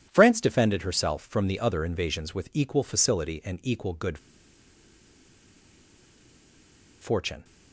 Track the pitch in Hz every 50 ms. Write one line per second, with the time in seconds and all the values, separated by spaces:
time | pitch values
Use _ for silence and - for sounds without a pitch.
0 | - - - 185 208 240 233 220 - 127 - 131 117 107 101 90 - 98 87 -
1 | - 82 76 - - - - 113 98 92 98 - 113 120 92 80 80 85 85 82
2 | 87 80 - - 78 76 85 95 - - - 156 143 - - 143 123 - - -
3 | - - 113 87 76 78 80 76 - 98 92 87 - 131 117 - - 98 85 80
4 | - 92 78 - - - - - - - - - - - - - - - - -
5 | - - - - - - - - - - - - - - - - - - - -
6 | - - - - - - - - - - - - - - - - - - - -
7 | - - 117 95 - - - - - - - _ - -